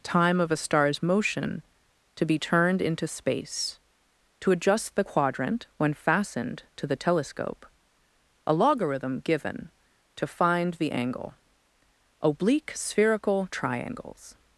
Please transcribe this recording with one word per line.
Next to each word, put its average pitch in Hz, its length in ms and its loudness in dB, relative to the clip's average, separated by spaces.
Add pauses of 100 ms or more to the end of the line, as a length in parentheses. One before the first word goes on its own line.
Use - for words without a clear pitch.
Time 175 360 4
of 170 100 2
a 160 80 2
star's 147 460 2
motion 170 580 -2 (540)
to 170 100 0
be 156 140 0
turned 175 420 2
into 165 260 -2
space. - 720 -6 (600)
To - 100 0
adjust 196 460 2
the 202 80 0
quadrant 143 680 -2 (100)
when 151 160 0
fastened - 720 -2 (140)
to - 100 -8
the 170 100 -2
telescope. - 720 -2 (800)
A 151 60 2
logarithm 160 680 0
given, - 520 -4 (440)
to - 120 -4
find 175 480 0
the 156 180 -4
angle. 123 420 -6 (880)
Oblique 185 540 0
spherical 208 760 0
triangles." - 880 -6 (200)